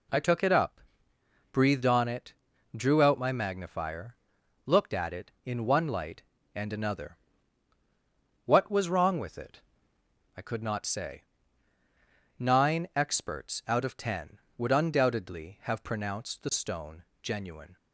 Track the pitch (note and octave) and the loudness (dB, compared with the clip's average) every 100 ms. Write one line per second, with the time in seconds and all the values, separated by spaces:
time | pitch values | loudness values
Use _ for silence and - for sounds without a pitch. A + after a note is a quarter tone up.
0 | _ C#3+ - E3+ F#3+ F3+ F2+ _ - _ | _ 0 2 2 4 4 2 _ -20 _
1 | _ _ _ _ _ - C3+ C#3 B2+ B2 | _ _ _ _ _ 2 4 4 4 2
2 | A#2+ B2 - _ _ _ _ - B2+ D3+ | 2 -4 -10 _ _ _ _ -2 2 6
3 | C#3+ C#3+ B2+ B2+ G2+ F#2 F2 - D#2+ D#2+ | 6 4 -2 -2 -4 -4 -8 -6 -6 -6
4 | A2+ - _ _ _ _ - F3+ - F#2+ | -12 -18 _ _ _ _ 0 0 2 -4
5 | E2+ F2 - _ - A#2+ A2+ C#3+ E3 G2+ | -4 -8 -12 _ -8 -4 2 2 2 -4
6 | D#2+ - _ _ _ G2+ G#2 G#2+ G#2+ G2 | -6 -12 _ _ _ -8 -6 -4 -4 -4
7 | D2 - _ _ _ _ _ _ _ _ | -10 -16 _ _ _ _ _ _ _ _
8 | _ _ _ _ - D#3 - G3+ F3 F3+ | _ _ _ _ 4 4 6 -2 0 2
9 | F3+ F3 F#2 - - - _ _ _ _ | 2 2 -6 -10 -16 -18 _ _ _ _
10 | _ _ _ - - A#2 A2 G#2 - - | _ _ _ -18 -8 -4 -2 -4 -4 -6
11 | D#2 C#2+ _ _ _ _ _ _ _ _ | -6 -10 _ _ _ _ _ _ _ _
12 | _ _ _ _ B2 C3 C#3+ E3 F3 C#3+ | _ _ _ _ 4 4 4 0 -2 -2
13 | D3 - - D2+ - - - A#2 B2+ - | -2 -4 -4 -8 -8 -10 -2 0 -2 -6
14 | A#2+ F#2 D2 - _ - A#2+ C3+ E3 C#3+ | -6 -6 -8 -20 _ -6 2 2 2 2
15 | B2+ A#2 F2+ F2 D#2+ - - A2+ - A2 | 2 2 -6 -10 -12 -10 -6 -6 -4 -4
16 | G#2 G2+ - - C#3+ - - F2 D#2 D#2+ | -4 -6 -8 -8 -6 -4 -4 -8 -8 -16
17 | - _ - G#2 F#2+ D#2 D2 F2+ _ | -20 _ -8 -6 -6 -12 -18 -20 _